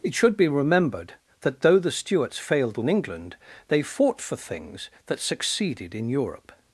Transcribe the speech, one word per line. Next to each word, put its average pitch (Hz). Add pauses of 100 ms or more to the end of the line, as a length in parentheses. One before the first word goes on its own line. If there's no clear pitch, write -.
It -
should 233
be 175
remembered 143 (280)
that 135
though 170
the 175
Stuarts -
failed 127
in 117
England 90 (320)
they 151
fought -
for -
things 85 (180)
that 151
succeeded -
in 110
Europe. 123 (200)